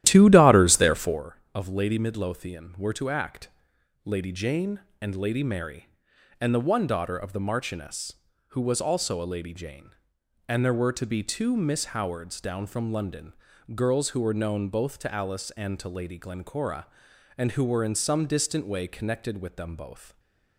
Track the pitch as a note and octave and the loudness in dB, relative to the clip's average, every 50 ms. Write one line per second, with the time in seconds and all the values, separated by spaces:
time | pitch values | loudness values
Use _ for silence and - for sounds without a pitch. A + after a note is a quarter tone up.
0 | - - - F#3+ G3+ G#3+ G3 F3 D#3 C3+ A2 G2 F2+ E2+ - - - E2 D#2 - | 2 8 10 10 12 12 12 12 12 12 12 10 10 8 6 6 6 4 4 2
1 | - F2+ D#2+ D2+ C#2+ D#2 - - _ _ _ G#2 E2 F2+ F#2+ G2 G2+ G#2 A2 A2 | -2 -4 -4 -4 -8 -14 -18 -20 _ _ _ -8 -6 -4 -2 -2 0 0 0 0
2 | A2+ A2+ A2 G#2 G2 F2+ E2+ - - F2+ F2+ E2 E2 F2 F2 G2 F#2+ G#2+ A2 - | -2 -4 -4 -4 -4 -4 -6 -8 -10 -12 -12 -12 -14 -16 -12 -6 -6 -4 -4 -4
3 | C#3 C3 C#3+ D3+ F#2+ - - - - - _ _ _ _ _ _ _ _ _ _ | -4 -4 -4 -4 -6 -8 -10 -18 -20 -20 _ _ _ _ _ _ _ _ _ _
4 | _ G#2+ G2+ G2 F2+ F#2+ F2+ F#2 G#2 A#2+ C#3+ E3 F#3 G3+ G3+ G3 - _ _ _ | _ -4 -4 -4 -4 -6 -6 -4 -4 -2 -2 -2 -4 -4 -6 -8 -12 _ _ _
5 | G#2+ G2+ F#2+ F#2+ G2+ G#2 A2+ C3 C#3+ C3 G2+ F2 E2 D#2 C2+ D#2+ - _ _ _ | -8 -8 -6 -4 -4 -4 -2 -2 -4 -4 -4 -6 -6 -10 -12 -16 -20 _ _ _
6 | _ _ _ _ _ _ _ _ B2 A#2+ A#2+ A#2+ B2 D#3 G#3 B3 G3+ C3+ A2+ F2 | _ _ _ _ _ _ _ _ -2 0 0 2 2 0 0 0 0 0 -2 -2
7 | E2+ F2 F2+ F2 - F#2+ F#2+ G2+ G2 G2+ A2 B2+ - - G2 E2+ D2 C#2 - - | -2 -4 -6 -6 -8 -6 -6 -4 -2 -2 -2 -2 -4 -6 -10 -10 -12 -12 -12 -12
8 | - - - _ _ _ _ _ _ _ - C3 A#2+ B2 B2 A#2 - D3+ F3 F3 | -12 -12 -14 _ _ _ _ _ _ _ -6 -4 0 0 0 0 0 -2 -2 -2
9 | - - G2+ E2+ E2+ F2+ F2+ F2 E2+ F2 E2+ F#2 F2 D#2 C#2 C#2+ - - - _ | -2 -4 -4 -4 -4 -4 -6 -6 -8 -10 -12 -12 -14 -14 -14 -18 -20 -20 -20 _
10 | _ _ _ _ _ _ _ _ _ - A#2+ A#2+ B2 B2+ B2 A#2 B2 B2 B2 - | _ _ _ _ _ _ _ _ _ -4 -2 0 2 2 2 2 0 0 0 -2
11 | B2+ G#2+ A#2 A2 G2+ - - - A3 A#3+ B3 A3+ F3 D3 D3 - - - - A2+ | -4 -4 -4 -4 -4 -6 -4 -2 -2 0 0 0 0 0 -2 -4 -6 -6 -6 -4
12 | G2+ F2+ F2 E2+ E2+ F2+ - - - G2 F2+ F#2+ G2+ G2+ - A#2+ A#2 A2+ A2 G#2+ | -4 -4 -4 -8 -10 -12 -14 -10 -8 -8 -6 -6 -8 -6 -6 -6 -4 -2 -4 -4
13 | G#2 F#2 F#2 D#2+ - - - - _ _ - - _ - A2+ G#2+ B2 B2+ B2+ C#3 | -4 -6 -8 -10 -16 -18 -20 -20 _ _ -20 -20 _ -14 -4 -2 0 2 2 2
14 | D3 - - B2 A#2 A2 G#2+ G#2+ A2 G#2+ G#2 G#2 G2+ G2 G2+ A2 B2+ C#3 - - | 0 -2 -2 0 0 0 0 0 0 0 0 -2 -2 -2 -2 -2 -2 -2 -6 -8
15 | - - G#2 G#2 G2 F#2+ F#2+ F#2+ - - - A2 G#2 G2 G2 F#2 - F#2+ F2 F#2 | -8 -6 -4 -4 -4 -4 -6 -8 -10 -12 -10 -8 -6 -6 -6 -6 -8 -10 -8 -8
16 | F2+ E2+ F2+ E2+ - F#2 F2+ F#2 F2+ - - C#3+ C#3+ A#2 E2 D2 D#2+ _ _ - | -8 -8 -10 -12 -12 -12 -10 -10 -12 -8 -6 -6 -4 -4 -6 -8 -12 _ _ -20
17 | - - - - _ _ - - B2 A#2+ - C#3 C3+ A#2+ A#2+ A#2 A2+ G#2+ G#2+ - | -20 -20 -20 -20 _ _ -6 -4 -4 -2 0 -2 0 0 0 0 0 0 -2 -2
18 | - - D3 D#3 D#3 C#3 D3 D3 - - - A2 G#2 G2 G2+ F#2 F2+ F2 - - | -2 0 0 -2 0 -2 -2 -2 -2 -2 -4 -6 -4 -4 -6 -6 -6 -8 -8 -8
19 | A2 G#2 F#2+ - - A#2+ G#2 G2 F2+ F2 - - E2+ E2+ E2 D#2 D2+ B1+ - - | -6 -6 -6 -6 -6 -8 -8 -8 -10 -10 -10 -10 -10 -10 -10 -12 -12 -16 -16 -20
20 | - - _ _ _ _ _ _ _ _ _ | -20 -20 _ _ _ _ _ _ _ _ _